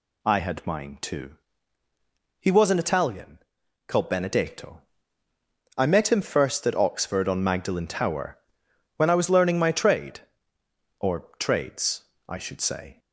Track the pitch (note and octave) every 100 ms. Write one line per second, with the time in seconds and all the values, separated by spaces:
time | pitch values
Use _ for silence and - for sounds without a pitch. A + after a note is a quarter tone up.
0 | _ _ G#2+ G2+ F2+ D#2+ - D#2 C#2+ C#2
1 | - D#2+ C2+ D#2+ _ _ _ _ _ _
2 | _ _ _ _ F#3+ F#3+ G3 F#3 E3 F#3
3 | D3+ F#2+ - - _ _ _ _ - A2
4 | E2+ F#2 F#2 A#2 E2 - - - _ _
5 | _ _ _ _ _ _ _ - C3 F#3+
6 | G#3+ A3 - D3 C3+ - A#2+ G2 F#2+ -
7 | - G2 F#2+ F#2 F#2+ F#2 F#2+ F2 E2+ -
8 | A2 D2+ - - _ _ _ _ _ _
9 | D#3 F3 F3 F#3 F3+ E3+ E3 D#3 G#3+ A#2
10 | C#2+ - _ _ _ _ _ _ _ _
11 | G2 E2+ - _ - G#2 C2+ - - -
12 | _ _ - F#2 - - - - - -
13 | _